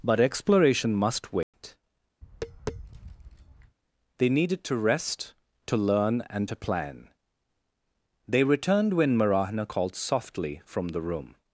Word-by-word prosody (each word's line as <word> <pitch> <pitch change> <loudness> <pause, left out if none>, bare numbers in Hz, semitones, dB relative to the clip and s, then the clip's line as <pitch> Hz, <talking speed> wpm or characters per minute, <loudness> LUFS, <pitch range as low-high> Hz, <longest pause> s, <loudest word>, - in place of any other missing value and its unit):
But 115 0 +2
exploration 135 - +4
must 105 +3 -1
wait. - - -6 2.4
They 125 - +3
needed 175 +7 +1
to 135 - -2
rest, 110 -1 -1 0.3
to 120 - 0
learn 105 +3 +1
and 100 -1 -4
to - - -7
plan. 60 -4 -6 1.2
They 130 +2 +4
returned 195 +9 +2
when 145 -8 +3
Marahna 105 0 +1
called 95 -3 -4
softly 75 -1 -4
from 90 -1 -5
the 85 0 -5
room. 80 -6 -7
110 Hz, 115 wpm, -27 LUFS, 95-135 Hz, 2.4 s, exploration